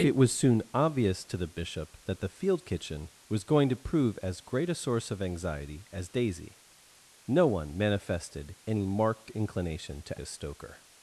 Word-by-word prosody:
It 145 - +6
was 130 -3 +7
soon 120 -6 +5
obvious 125 -9 +3
to - - -5
the 90 - -2
bishop 85 +1 -7
that 95 - -4
the 95 - -2
field 190 - 0
kitchen 80 -4 -6 0.2
was 110 -2 -1
going 145 +4 +6
to 125 - +2
prove 125 - +1
as 95 0 -4
great 130 +7 -1
a 175 - 0
source 120 -5 -1
of 105 -3 -4
anxiety 85 -3 -5
as 95 -2 -8
Daisy. 115 -6 -2 0.7
No - - +7
one 75 +2 0
manifested 100 -6 -1
any 105 -3 0
marked 110 +3 +1
inclination 90 -8 -4
to - - -9
as - - -9
stoker. 70 -1 -11
100 Hz, 175 wpm, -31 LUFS, 90-120 Hz, 0.7 s, was